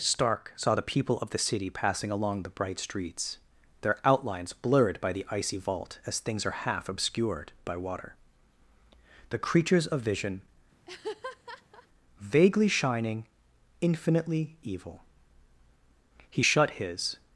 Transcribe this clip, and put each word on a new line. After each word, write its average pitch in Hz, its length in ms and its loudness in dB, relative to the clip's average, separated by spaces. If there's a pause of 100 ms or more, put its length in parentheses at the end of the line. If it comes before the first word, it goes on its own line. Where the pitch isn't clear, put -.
Stark - 540 0
saw 113 200 2
the 107 80 2
people 127 380 0
of 107 120 -6
the 107 80 -2
city 95 300 -2
passing 104 420 -2
along 101 320 -2
the 92 60 -8
bright 95 300 -4
streets, - 600 -6 (420)
their - 240 0
outlines 107 480 2
blurred 120 480 4
by 95 120 0
the 95 160 -4
icy 101 280 -4
vault 95 500 -4
as - 120 -4
things 107 260 -4
are - 200 -4
half 107 240 -2
obscured 95 640 -4 (140)
by 90 100 -4
water. 90 400 -8 (1120)
The 110 100 -2
creatures 170 480 4
of 143 140 -2
vision, 98 400 -2 (1800)
vaguely 185 500 4
shining, 113 580 0 (540)
infinitely 165 800 2
evil. 92 420 -8 (1300)
He - 120 2
shut 151 300 6
his - 460 -6 (180)